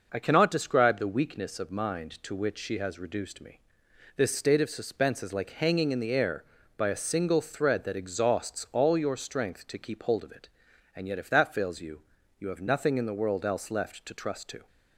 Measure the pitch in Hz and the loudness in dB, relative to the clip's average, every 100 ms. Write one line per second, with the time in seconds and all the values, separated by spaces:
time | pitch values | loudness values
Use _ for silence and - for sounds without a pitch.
0 | _ 117 - 156 196 160 - 135 120 104 | _ -4 4 6 6 2 2 6 6 4
1 | 101 104 151 - 95 - 85 98 107 90 | 0 0 -2 -4 -8 -6 -6 -2 -2 -4
2 | 80 - - 98 104 - - 107 98 87 | -8 -12 -10 -2 -2 -4 -6 -4 -4 -6
3 | 87 104 95 - - - _ _ _ - | -6 -6 -6 -12 -18 -20 _ _ _ -20
4 | - - 131 - 143 151 151 - 110 - | -14 0 0 2 4 4 2 -4 -12 0
5 | 135 117 98 98 92 - 160 170 151 127 | 0 0 -4 -4 -6 -2 0 2 0 0
6 | 113 131 104 73 - _ _ - 104 92 | 0 0 0 -2 -10 _ _ -2 -2 0
7 | - 160 175 165 - - 147 107 98 95 | -2 0 2 2 0 0 2 2 -2 -6
8 | 92 90 117 104 - - - 117 147 165 | -6 2 4 4 0 -12 -4 2 4 4
9 | 147 131 - 139 104 - - 101 - 104 | 0 -4 -4 -4 -4 -6 -12 -12 -8 -4
10 | - 107 80 - - _ _ _ _ - | 2 0 0 -18 -20 _ _ _ _ -10
11 | 95 95 - 135 143 - 92 85 82 78 | -6 -6 2 4 4 0 -2 -4 -10 -12
12 | _ _ _ _ 98 85 98 139 151 131 | _ _ _ _ -8 -4 0 2 2 2
13 | 113 101 110 98 104 92 - 107 92 - | 0 0 0 2 0 -2 -2 -2 -2 -6
14 | - 92 107 - - - - _ _ | -14 -8 -6 -6 -10 -16 -18 _ _